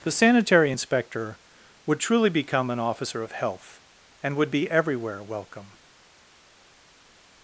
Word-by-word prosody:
The 165 - -2
sanitary 195 - +6
inspector 115 -5 -3 0.5
would 150 0 0
truly 230 +3 +3
become 135 -6 -1
an 120 - -4
officer 115 -1 -4
of 110 - -10
health - - -7 0.4
and 140 +1 -3
would 150 0 +1
be 145 - -1
everywhere 120 -11 -1
welcome. 100 -1 -12
135 Hz, 120 wpm, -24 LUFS, 115-160 Hz, 0.5 s, sanitary